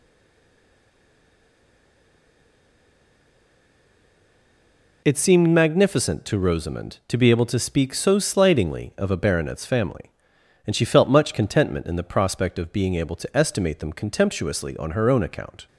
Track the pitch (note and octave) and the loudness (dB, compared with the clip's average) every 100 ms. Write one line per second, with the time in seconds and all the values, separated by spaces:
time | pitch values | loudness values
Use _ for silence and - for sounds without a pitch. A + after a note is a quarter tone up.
0 | _ _ _ _ _ _ _ _ _ _ | _ _ _ _ _ _ _ _ _ _
1 | _ _ _ _ _ _ _ _ _ _ | _ _ _ _ _ _ _ _ _ _
2 | _ _ _ _ _ _ _ _ _ _ | _ _ _ _ _ _ _ _ _ _
3 | _ _ _ _ _ _ _ _ _ _ | _ _ _ _ _ _ _ _ _ _
4 | _ _ _ _ _ _ _ _ _ _ | _ _ _ _ _ _ _ _ _ _
5 | D3+ C3+ - F3+ E3 E3 D#3+ E3 G3 C3 | -2 0 4 6 6 4 2 2 2 2
6 | - D#2 - G#2 F#2 E2 D#2 B1 G#1+ - | -2 -4 -4 0 0 0 -4 -10 -12 -16
7 | - A#2+ A#2+ A#2 A#2+ B2+ - C#3+ C3 - | -6 2 4 4 2 -2 -2 -2 -2 -2
8 | - G3+ - - F#3+ D3 E2+ C2 A#1+ - | 0 0 0 2 4 4 0 -4 -10 -6
9 | F#2+ F#2 G#2 E2+ D2 B1+ - B2+ F2+ - | -4 0 0 0 -2 -8 -4 -2 -2 -8
10 | - _ _ _ _ _ - G#2 A#2 D3 | -20 _ _ _ _ _ -8 -4 4 4
11 | A#2 C#3+ D#3 - G#2 D#3+ C#3+ C#2 - F2 | 6 4 2 -2 0 0 0 -4 -6 -6
12 | - A2+ F#2+ - F#2 - E2+ G#2+ F#2 F2 | -4 -2 -2 -2 -4 -4 -6 -4 -2 -2
13 | D#2+ E2 - C3+ D#3 - F2 D2 D#2 - | -4 -8 -4 -2 0 -2 -4 -4 -10 -8
14 | G#2+ - G3+ - D#2 C#2+ C#2 C2 D#2 F2+ | -8 -2 -2 -2 -6 -6 -8 -8 -6 0
15 | A2+ C3+ E2 - - - - | 2 2 0 -8 -14 -18 -20